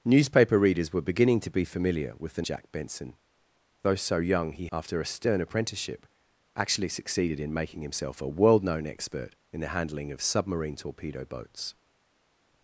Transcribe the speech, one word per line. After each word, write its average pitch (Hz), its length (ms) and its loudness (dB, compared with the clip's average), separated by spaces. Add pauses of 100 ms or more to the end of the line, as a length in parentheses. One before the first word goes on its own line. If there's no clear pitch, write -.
Newspaper 127 540 6
readers 90 340 4
were 90 100 0
beginning 113 380 4
to 92 120 -6
be 95 120 0
familiar 82 540 -2
with 80 160 -10
the - 100 -6
Jack - 300 -6
Benson. 67 420 -10 (680)
Though 98 120 4
so 95 220 0
young 85 360 2
he 82 200 -10
after 82 300 -4
a 76 40 -4
stern 104 360 -2
apprenticeship, - 640 -6 (500)
actually 101 320 -2
succeeded 82 540 -4
in 76 100 -6
making 78 300 -6
himself 71 400 -6
a 67 60 -6
world 101 360 6
known 80 240 -2
expert - 480 -8 (160)
in 80 80 -8
the 78 160 -6
handling 73 380 -6
of - 80 -10
submarine 85 560 -2
torpedo 67 480 -10
boats. - 480 -12 (920)